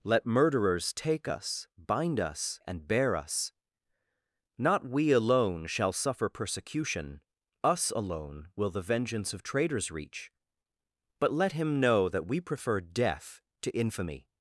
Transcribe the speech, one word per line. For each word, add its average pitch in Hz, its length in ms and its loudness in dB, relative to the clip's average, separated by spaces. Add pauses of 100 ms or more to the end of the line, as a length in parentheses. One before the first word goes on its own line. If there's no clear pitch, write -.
Let 110 220 2
murderers 117 680 2
take 156 340 -2
us, - 400 -6 (100)
bind 120 420 0
us, 78 460 -4
and 80 220 -8
bear 113 300 2
us. - 340 -6 (1040)
Not 160 280 0
we 143 260 2
alone 110 540 4
shall 95 260 0
suffer 120 380 -2
persecution, 92 920 -6 (440)
us 170 260 2
alone 78 640 -6
will 101 140 2
the 92 120 -4
vengeance 113 520 -2
of 95 100 -12
traitors 139 480 -2
reach; 76 400 -10 (880)
but 135 140 2
let 180 200 2
him 151 280 0
know 110 280 6
that 85 180 -2
we 143 140 -2
prefer 123 380 -2
death 87 600 -2 (220)
to 123 80 -4
infamy." 98 580 -4 (120)